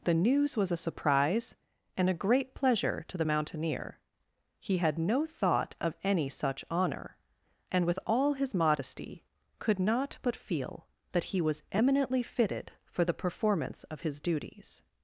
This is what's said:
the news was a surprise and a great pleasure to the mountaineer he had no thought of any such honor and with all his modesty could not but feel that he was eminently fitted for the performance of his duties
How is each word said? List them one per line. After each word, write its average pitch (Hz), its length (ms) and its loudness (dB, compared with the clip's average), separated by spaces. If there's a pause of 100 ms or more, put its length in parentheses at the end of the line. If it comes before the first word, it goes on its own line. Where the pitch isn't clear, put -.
the 175 100 2
news 262 440 2
was 196 140 0
a 170 60 0
surprise 151 760 0 (400)
and 185 140 2
a 185 40 2
great 226 400 2
pleasure 156 540 0
to - 100 -8
the 160 80 0
mountaineer 151 760 -2 (580)
he 185 200 -2
had 160 200 0
no 220 280 0
thought 165 540 0
of 165 220 -2
any 185 260 2
such 135 420 -2
honor 170 480 -2 (540)
and 180 140 2
with 170 200 0
all 269 280 2
his 269 200 -2
modesty 156 680 -2 (340)
could 202 200 0
not 226 440 0
but 247 140 0
feel - 520 -6 (240)
that 175 120 2
he 190 160 -2
was 156 220 0 (100)
eminently 254 500 2
fitted - 500 -2 (140)
for - 180 0
the 160 100 0
performance 185 680 -2
of - 180 -10
his 147 180 -4
duties - 600 -6 (220)